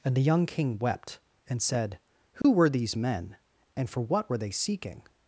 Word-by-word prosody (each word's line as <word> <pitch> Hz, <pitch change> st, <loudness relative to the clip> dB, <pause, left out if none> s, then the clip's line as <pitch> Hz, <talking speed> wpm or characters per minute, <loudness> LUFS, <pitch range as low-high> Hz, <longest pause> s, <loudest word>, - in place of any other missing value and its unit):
And 135 Hz, -2 st, +1 dB
the 130 Hz, -, +4 dB
young 160 Hz, +4 st, +5 dB
King 135 Hz, -10 st, -2 dB
wept, -, -, -3 dB, 0.3 s
and 120 Hz, -3 st, -4 dB
said: 105 Hz, -3 st, 0 dB, 0.3 s
"Who 285 Hz, -, +5 dB
were 170 Hz, -9 st, +7 dB
these 120 Hz, -6 st, -1 dB
men, 115 Hz, -6 st, -3 dB, 0.4 s
and 130 Hz, -2 st, -3 dB
for 125 Hz, -, -5 dB
what 185 Hz, -, -1 dB
were 120 Hz, -, 0 dB
they 105 Hz, -3 st, -6 dB
seeking 205 Hz, -, -3 dB
125 Hz, 195 wpm, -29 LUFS, 115-160 Hz, 0.4 s, were